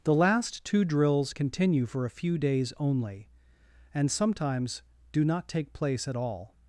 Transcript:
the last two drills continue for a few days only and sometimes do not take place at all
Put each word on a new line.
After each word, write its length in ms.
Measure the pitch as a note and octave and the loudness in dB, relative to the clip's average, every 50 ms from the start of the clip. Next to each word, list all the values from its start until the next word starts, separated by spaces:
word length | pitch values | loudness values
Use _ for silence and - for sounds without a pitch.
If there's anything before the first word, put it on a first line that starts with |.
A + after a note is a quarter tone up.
| _ | _
the 120 | D#3 D3+ | 4 4
last 480 | D3+ E3+ F#3 G#3+ A#3+ A#3 - - - - | 6 6 4 4 2 0 -4 -10 -10 -6
two 200 | - - G#3 G3+ | 0 2 2 2
drills 500 | E3 D3+ D3 D3 D3 C#3+ C#3+ C#3 C3+ | 4 4 4 4 4 4 2 0 -2
continue 540 | - - C#3+ C3+ - - F#3 F#3+ E3 C3+ B2 | -4 -4 -4 -4 0 0 2 2 4 2 0
for 200 | A2+ - C3 B2+ | 0 -2 -4 -4
a 40 | A#2 | -4
few 280 | - - - E3+ E3+ | -6 -4 -2 -2 -2
days 340 | D#3+ D3 C#3 C3+ C3 C3 A#2+ - - | 0 0 0 0 0 0 -2 -4 -4
only 480 | D3+ C#3+ C#3 B2+ A#2 G#2 G2 G2 G#2 - - _ _ _ _ _ _ - - - - _ - | -2 0 0 0 -2 -4 -8 -12 -18 -20 -20 _ _ _ _ _ _ -20 -20 -20 -20 _ -2
and 160 | C#3+ C#3+ C#3 | -2 0 0
sometimes 720 | - - G#3+ A3 G3+ - D#3 C#3 C3 B2+ B2 A#2+ - - - _ _ _ - - | 0 0 0 0 0 -2 -2 -2 -2 -2 -4 -4 -8 -12 -16 _ _ _ -20 -4
do 140 | - D3+ D3+ | 0 0 2
not 220 | D#3 E3 F3 - | 2 0 -2 -4
take 260 | - - E3 D3 - _ | -4 -4 -4 -6 -6 _
place 340 | - D#3 C#3+ C3 A#2 - | -4 -2 -2 -2 -2 -4
at 80 | C#3 B2+ | -6 -4
all 400 | A#2+ B2 A#2+ G#2 F2+ F#2 - _ _ _ | -4 -4 -4 -6 -8 -12 -16 _ _ _